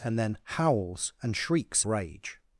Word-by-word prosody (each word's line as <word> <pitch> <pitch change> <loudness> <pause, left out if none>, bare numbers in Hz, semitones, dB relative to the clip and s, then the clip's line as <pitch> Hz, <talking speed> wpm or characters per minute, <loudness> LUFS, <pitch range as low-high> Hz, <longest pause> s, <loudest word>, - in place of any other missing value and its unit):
And 115 -1 -1
then 110 -2 -1
howls 105 - 0
and 115 -3 -2
shrieks 165 -10 +2
rage. 100 -4 -4
110 Hz, 140 wpm, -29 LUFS, 100-125 Hz, -, shrieks